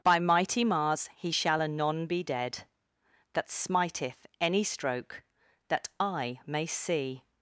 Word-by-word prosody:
By 180 -1 +8
mighty 175 +7 +4
Mars, 155 -8 +2
he 175 - -5
shall 160 -1 +3
anon 155 +1 0
be 175 +1 -1
dead 125 -7 -4 0.6
That - - -2
smiteth 175 -8 -1
any 180 +5 +4
stroke, 130 - -3 0.5
that - - 0
I 170 -11 -1
may 150 +2 -2
see! 135 -6 -2
160 Hz, 130 wpm, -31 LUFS, 150-175 Hz, 0.6 s, By